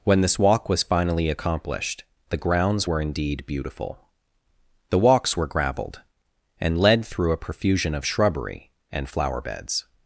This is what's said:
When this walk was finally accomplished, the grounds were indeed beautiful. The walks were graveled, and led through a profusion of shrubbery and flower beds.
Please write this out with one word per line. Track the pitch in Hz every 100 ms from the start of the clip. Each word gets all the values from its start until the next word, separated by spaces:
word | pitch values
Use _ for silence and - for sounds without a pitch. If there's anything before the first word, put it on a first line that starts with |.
When | - 95
this | 92 -
walk | 98 113 -
was | 113
finally | - 87 87 82 80
accomplished, | 76 87 80 - - - - - _ _
the | 78
grounds | 85 87 95 104 92
were | 78
indeed | 76 73 73 71 -
beautiful. | 69 67 - 50 - _ _ _ _ _ _ _ _ _
The | 92
walks | 117 127 - -
were | 76
graveled, | 80 69 69 - - _ _ _ _ _ _
and | 82 82
led | 101 113
through | 110 - 85
a | 80
profusion | - - 98 95 85
of | 73
shrubbery | 65 - 104 76 52 50 _ _ _
and | 71 65
flower | - 71 64
beds. | 62 50 50 - - _